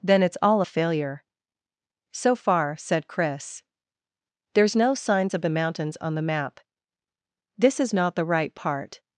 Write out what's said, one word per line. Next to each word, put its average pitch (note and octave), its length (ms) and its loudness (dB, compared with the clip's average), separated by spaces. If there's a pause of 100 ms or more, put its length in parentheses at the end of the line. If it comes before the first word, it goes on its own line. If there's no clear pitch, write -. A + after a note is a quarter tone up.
"Then F#3+ 200 4
it's F3+ 180 -2
all G#3 200 4
a F#3+ 40 2
failure, D#3 600 -2 (880)
so B3 240 0
far," D#3+ 420 0
said D#3+ 300 -2
Chris; - 560 -6 (920)
"there's G#3 200 4
no A#3+ 200 4
signs F#3+ 400 0
of E3+ 60 -4
the E3+ 80 -2
mountains D#3+ 480 -2
on D#3 180 -6
the D#3 60 -2
map. D#3 400 -4 (960)
This B3 220 2
is C4 140 0
not F3+ 220 0
the E3 100 -2
right D#3+ 300 0
part." - 460 -6 (160)